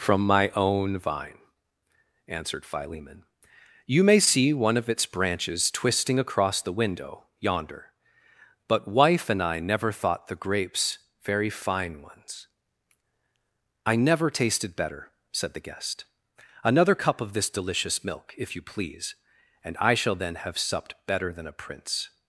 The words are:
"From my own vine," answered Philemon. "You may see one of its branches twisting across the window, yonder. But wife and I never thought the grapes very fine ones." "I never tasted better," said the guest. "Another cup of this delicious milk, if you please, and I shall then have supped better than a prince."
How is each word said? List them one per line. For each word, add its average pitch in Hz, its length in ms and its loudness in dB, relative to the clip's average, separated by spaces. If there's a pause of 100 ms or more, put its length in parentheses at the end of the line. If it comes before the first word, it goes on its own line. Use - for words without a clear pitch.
"From 101 140 6
my 98 340 6
own 98 420 2
vine," 76 400 -6 (880)
answered 82 380 -8
Philemon. 76 600 -10 (600)
"You 147 180 4
may 208 160 8
see 139 320 4
one 117 240 4
of 117 140 2
its - 160 0
branches 87 640 0
twisting - 500 0
across 101 440 2
the 92 160 -6
window, 82 480 -4 (160)
yonder. 80 500 -4 (800)
But 113 180 2
wife 143 400 4
and 98 160 0
I 82 160 -2
never 104 320 0
thought - 360 -2
the 90 120 -10
grapes 98 600 -4 (220)
very 104 280 -2
fine 90 520 -6
ones." - 460 -20 (1400)
"I 113 120 4
never 156 320 4
tasted 110 440 -2
better," 73 380 -6 (220)
said - 200 -6
the 78 120 -12
guest. - 400 -12 (580)
"Another 120 320 6
cup - 240 0
of 104 140 -6
this 107 160 -2
delicious 90 520 -4
milk, 87 360 -10
if - 180 -8
you 85 60 -10
please, - 540 -8 (500)
and 85 160 -8
I 117 140 4
shall 107 200 0
then 87 200 -6
have - 220 -8
supped - 360 -6 (140)
better 92 260 -2
than 82 140 -12
a 73 40 -12
prince." - 560 -10 (200)